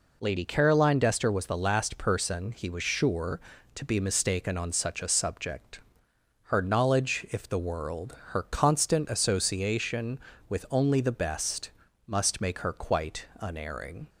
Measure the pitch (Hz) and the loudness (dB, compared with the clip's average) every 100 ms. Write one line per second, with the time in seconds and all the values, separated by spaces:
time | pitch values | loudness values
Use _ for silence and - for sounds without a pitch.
0 | _ _ 107 95 87 - 151 151 147 143 | _ _ -2 -2 -2 2 6 6 6 6
1 | 117 - 117 98 - 87 95 104 - - | 2 2 0 0 -2 -2 0 0 -2 -2
2 | - 90 - 87 101 117 90 87 - - | 0 0 0 -4 -6 -6 -6 -4 -4 2
3 | 143 85 82 160 - - _ - 143 107 | 2 2 -4 -6 -10 -20 _ -14 -2 0
4 | 95 - - 92 - 90 87 - - - | 2 0 0 0 -2 -4 -2 -2 -4 -4
5 | 90 - 92 - 90 65 _ - - _ | 0 0 0 -4 -8 -8 _ -20 -20 _
6 | _ _ _ _ _ 107 92 110 131 131 | _ _ _ _ _ 2 4 4 6 4
7 | 131 - - - - 95 87 85 76 82 | 2 -4 -4 -8 -4 -4 -2 -4 -4 -6
8 | 101 - - 98 - - 147 151 - 160 | -8 -14 -6 -6 -4 2 4 4 2 0
9 | 151 110 - 95 - 95 98 110 - 117 | 0 0 2 2 0 0 0 0 -2 -4
10 | 117 131 - - - 110 - 131 139 135 | -6 -8 -14 -20 -6 -6 0 2 4 4
11 | 127 117 82 76 - - - _ _ _ | 2 0 -2 -2 -4 -4 -10 _ _ _
12 | - 101 - - 92 - - - - 85 | -4 0 0 0 -4 -2 -6 -6 0 0
13 | 78 - - - 101 78 76 65 67 82 | 0 -10 -14 -10 -8 -6 -8 -8 -10 -12
14 | 156 _ | -16 _